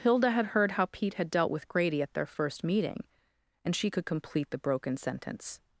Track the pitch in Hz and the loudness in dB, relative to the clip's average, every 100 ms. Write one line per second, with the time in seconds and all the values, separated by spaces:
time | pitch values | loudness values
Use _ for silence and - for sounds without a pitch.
0 | 240 247 247 233 214 214 202 196 190 - | 6 4 4 2 2 2 2 2 -2 0
1 | 202 - 170 175 165 156 - 180 175 147 | -4 -2 0 2 2 0 -2 0 2 0
2 | 143 156 147 - 147 - - 208 160 - | -2 -2 -4 -2 -4 -2 0 0 0 -4
3 | - _ _ _ _ _ - 175 208 185 | -12 _ _ _ _ _ -4 -2 0 -2
4 | - 156 - 156 143 143 143 131 135 131 | -2 -4 -2 -4 -4 -4 0 0 -2 -4
5 | - 131 - - - - _ _ | -4 -6 -8 -10 -12 -16 _ _